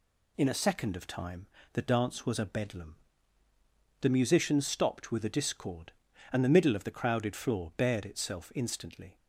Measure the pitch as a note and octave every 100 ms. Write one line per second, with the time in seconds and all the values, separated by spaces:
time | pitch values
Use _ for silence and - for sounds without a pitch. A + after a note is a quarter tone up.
0 | _ _ _ - C#3 B2 G#3 F3+ A2+ F2+
1 | - - F2+ F2+ F#2+ - - - - A#2+
2 | B2 - - A2+ G#2 A2+ G2+ F#2 D#2+ D#2
3 | _ _ _ _ _ _ _ _ _ _
4 | C3+ C3 A#2+ E3+ - D3 C#3 - D#3+ -
5 | - A2+ A2 D3 C#3+ - G#2 E2+ D#2+ _
6 | _ _ - C3 B2+ E3+ E3+ G#2 - -
7 | B2 A2+ G#2 - - G#2 E2 - B2+ A2+
8 | G2 - - F2+ - - A#2 - F2 -
9 | F#2 _